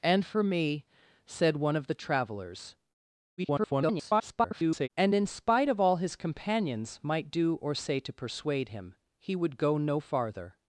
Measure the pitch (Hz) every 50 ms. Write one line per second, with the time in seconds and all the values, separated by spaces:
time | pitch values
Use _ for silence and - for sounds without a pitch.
0 | - 165 180 202 190 - - 214 208 196 180 170 160 147 147 147 - _ _ _
1 | _ _ _ _ _ - - - 175 160 151 147 147 147 151 156 135 - - -
2 | - - 151 135 127 104 107 101 92 87 90 - - - - _ _ _ _ _
3 | _ _ _ _ _ _ _ - 180 - 143 139 214 - 139 135 135 - 220 151
4 | - - 214 214 - - - - - - - - 165 160 160 - 143 127 _ -
5 | 190 202 202 202 202 196 - - _ - 226 247 285 285 247 202 196 185 185 165
6 | 185 170 - _ - 170 147 - - 208 214 226 202 147 120 110 110 - - -
7 | - 147 156 160 156 147 - 170 165 165 165 - - 143 147 - - - 143 135
8 | _ - - - 127 113 - - - 151 143 135 131 - 107 104 92 90 - _
9 | _ _ _ _ _ - 190 180 170 160 135 - 151 147 151 151 147 151 143 151
10 | - - 147 131 120 110 107 95 87 92 - _ _